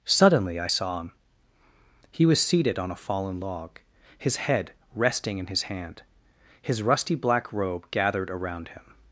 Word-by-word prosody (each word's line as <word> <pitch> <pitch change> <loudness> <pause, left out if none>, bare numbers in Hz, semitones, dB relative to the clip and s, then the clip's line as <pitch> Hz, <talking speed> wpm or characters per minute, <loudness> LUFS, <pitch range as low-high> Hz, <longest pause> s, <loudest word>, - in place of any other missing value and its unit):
Suddenly 150 - +6
I 90 - -4
saw 90 0 0
him. 85 - -12 1.0
He 165 - +4
was 160 -2 +6
seated 170 - +3
on 90 -1 -4
a - - -8
fallen 95 -2 -5
log, 90 -3 -9 0.4
his - - 0
head - - -1 0.2
resting 115 -3 0
in 90 -1 -8
his 95 -2 0
hand, 90 -4 -10 0.6
his 120 -5 -2
rusty 140 - +2
black 120 -3 0
robe 90 -4 -4
gathered 95 -1 0
around 90 -2 -7
him. - - -20
95 Hz, 160 wpm, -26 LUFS, 90-120 Hz, 1.0 s, Suddenly